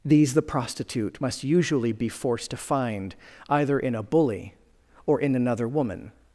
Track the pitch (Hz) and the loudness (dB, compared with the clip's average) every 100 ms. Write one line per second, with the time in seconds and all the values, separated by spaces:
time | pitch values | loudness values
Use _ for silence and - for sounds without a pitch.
0 | 143 151 147 147 151 143 - - - 120 | 6 6 6 2 0 -4 -4 -8 -6 -4
1 | 104 - 127 - 131 175 156 147 117 110 | -4 -4 -6 -4 2 2 4 2 0 -2
2 | 117 - 135 117 - - - 139 123 104 | -4 -2 -4 -4 -6 -10 -2 -2 -2 -4
3 | 95 - - - - 147 139 139 131 113 | -8 -12 -20 -20 -2 0 2 0 0 -4
4 | 107 160 143 98 101 _ _ _ _ - | 0 2 2 0 -10 _ _ _ _ -8
5 | - 143 139 127 123 113 117 147 123 90 | 0 0 2 2 0 0 -2 -2 -2 -6
6 | 110 _ _ | -12 _ _